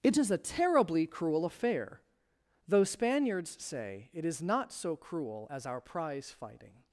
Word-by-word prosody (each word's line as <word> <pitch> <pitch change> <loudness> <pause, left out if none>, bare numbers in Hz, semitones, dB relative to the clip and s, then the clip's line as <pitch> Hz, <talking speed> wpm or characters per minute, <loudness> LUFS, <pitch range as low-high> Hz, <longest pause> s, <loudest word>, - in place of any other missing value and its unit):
It 265 +3 +6
is 280 -8 +5
a 180 - +4
terribly 260 - +4
cruel 160 0 0
affair, 235 +7 -2 0.7
though 200 -1 +7
Spaniards 235 - 0
say 100 +2 -8
it 165 -1 -6
is 165 -1 -2
not 225 +9 +1
so 170 -4 -4
cruel 110 -10 -7
as 135 -1 -9
our 125 0 -5
prize 145 -1 -6
fighting. - - -17
170 Hz, 155 wpm, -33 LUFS, 145-230 Hz, 0.7 s, though